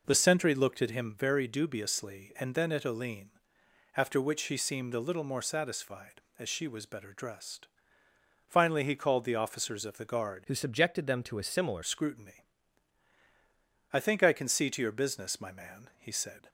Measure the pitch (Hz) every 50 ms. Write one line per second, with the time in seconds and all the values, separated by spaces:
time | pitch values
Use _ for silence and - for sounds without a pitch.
0 | _ - 139 - - 180 180 175 - 165 143 131 135 127 - - 131 110 113 123
1 | 120 110 107 - 135 135 139 143 131 120 110 139 160 156 127 107 104 101 - -
2 | - 101 98 98 98 - - - 131 131 127 165 165 165 156 143 - 135 117 113
3 | 127 123 110 101 98 101 _ _ _ _ _ _ _ _ _ _ _ _ - 131
4 | 131 - - 139 131 147 151 147 - - 147 127 - - 143 135 127 123 120 117
5 | 120 156 175 170 151 139 131 123 - - - 156 156 127 107 - - - 101 92
6 | 98 101 - - _ _ _ - 117 - - - 165 147 113 107 104 _ - 101
7 | 98 98 98 - 131 120 107 92 - - - - - _ _ _ _ _ _ _
8 | _ _ _ _ _ _ _ _ _ _ - 175 170 165 160 151 135 143 143 131
9 | - 147 131 127 117 127 117 110 110 104 - - - - 113 104 104 107 - -
10 | 113 - 123 117 110 101 95 92 - - 139 - - 135 110 135 165 170 - 190
11 | 151 135 131 123 120 - 120 104 98 - - 185 185 143 101 85 76 - - -
12 | 156 147 127 117 101 92 - - _ _ _ _ _ _ _ _ _ _ _ _
13 | _ _ _ _ _ _ _ _ _ _ _ _ _ _ _ _ _ _ - 139
14 | - 214 214 190 190 170 - - 139 123 - - 156 135 - - 123 110 104 117
15 | 139 135 - - 95 92 - - 101 92 92 95 90 90 92 101 117 - _ _
16 | - 113 101 - - 101 - - - -